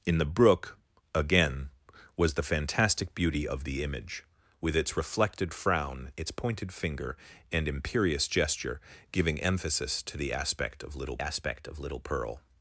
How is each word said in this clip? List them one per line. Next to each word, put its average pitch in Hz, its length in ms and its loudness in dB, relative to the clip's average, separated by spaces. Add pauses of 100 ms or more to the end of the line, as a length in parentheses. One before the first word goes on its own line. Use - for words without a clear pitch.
In 85 140 4
the 80 80 4
brook, 92 540 6 (340)
again, 73 560 2 (480)
was 82 160 4
the - 80 0
fantastic 80 720 0
beauty 76 340 0
of 69 180 -4
the 69 200 -2
image, 65 400 -6 (380)
with 80 120 2
its 78 220 2
reflected 95 560 0
frown, 69 640 -2
its - 160 -6
pointed 110 400 -4
finger, 67 460 -4 (340)
and 80 160 2
imperious 73 580 2
gesture, 73 540 0 (320)
giving 82 300 0
emphasis 90 600 -2
to - 120 -10
the 71 160 -2
aspect - 500 -4
of 69 140 -10
little 67 220 -6
aspect - 480 -6
of 73 140 -12
little 69 200 -6
Pearl. 58 420 -4 (180)